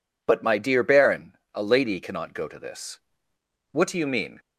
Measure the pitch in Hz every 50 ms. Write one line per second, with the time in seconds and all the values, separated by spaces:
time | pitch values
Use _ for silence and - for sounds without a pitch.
0 | _ _ _ _ _ - - - - 113 110 104 107 135 131 123 113 - 139 143
1 | 139 117 90 73 80 87 _ _ _ _ _ 101 104 104 120 135 139 113 98 87
2 | - - 98 85 80 - - 87 80 73 78 71 - 62 - - - - - _
3 | _ _ _ _ _ _ _ _ _ _ _ _ _ _ - 143 185 190 - 180
4 | 156 139 131 110 82 65 57 - _ _ _